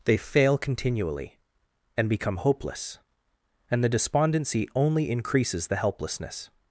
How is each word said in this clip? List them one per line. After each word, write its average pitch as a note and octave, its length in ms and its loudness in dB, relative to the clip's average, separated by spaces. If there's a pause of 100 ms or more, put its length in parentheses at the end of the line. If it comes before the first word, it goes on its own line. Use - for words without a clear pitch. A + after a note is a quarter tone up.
They A2 120 4
fail C#3 400 2
continually, G#2 800 -4 (580)
and A2 100 0
become G#2+ 300 -2
hopeless; - 640 -4 (720)
and A#2+ 120 2
the B2 60 2
despondency D3 840 0
only D#3 340 2
increases A#2 580 0
the G2 100 -2
helplessness. - 760 -6 (200)